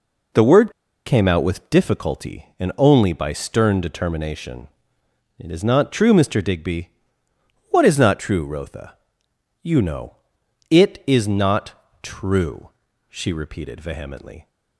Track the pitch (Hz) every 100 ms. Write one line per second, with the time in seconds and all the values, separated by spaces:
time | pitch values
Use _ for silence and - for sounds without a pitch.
0 | _ _ _ 113 113 190 233 _ _ _
1 | - 113 95 87 80 95 _ 185 - 104
2 | 82 67 - 50 - _ 90 - 139 139
3 | 98 78 73 73 - 117 110 95 85 -
4 | 90 80 78 78 - 62 69 _ _ _
5 | _ _ _ _ 87 82 107 131 - -
6 | 220 196 139 110 95 87 87 85 85 _
7 | _ _ _ _ _ _ _ 370 277 139
8 | 113 95 - 95 71 73 69 - - _
9 | _ _ _ _ _ _ 175 156 90 69
10 | 58 _ _ _ _ _ _ 160 196 -
11 | - 131 104 101 98 104 - _ _ _
12 | - - 95 95 80 50 - _ _ _
13 | _ - 104 80 76 - 76 60 82 80
14 | 71 67 - 78 _ _ _